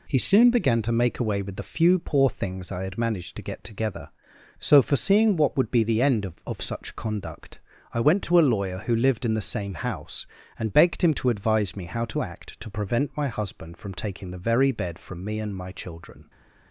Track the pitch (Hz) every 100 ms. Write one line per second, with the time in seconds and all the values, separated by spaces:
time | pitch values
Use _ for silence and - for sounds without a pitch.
0 | - 127 - 202 247 233 151 117 113 117
1 | 123 - 110 101 98 98 - - 170 180
2 | - 143 135 - 95 92 90 92 95 101
3 | 117 101 - - 98 - - 104 110 90
4 | 73 _ _ - - _ - 143 - 139
5 | - 202 220 175 143 - 117 120 107 110
6 | 139 113 98 - - 117 - 104 - -
7 | 110 107 82 - - - _ - _ 117
8 | 120 190 - 175 151 104 95 92 113 117
9 | 131 123 117 110 - 113 98 90 123 82
10 | - - - - - - 113 147 170 -
11 | 175 151 127 104 113 110 104 101 87 117
12 | 117 151 101 85 - - 107 104 98 117
13 | 143 - 139 - 101 - 82 85 101 92
14 | 107 95 90 90 101 120 139 117 90 82
15 | - 87 98 107 107 95 92 - 92 82
16 | - - - _ _ _ _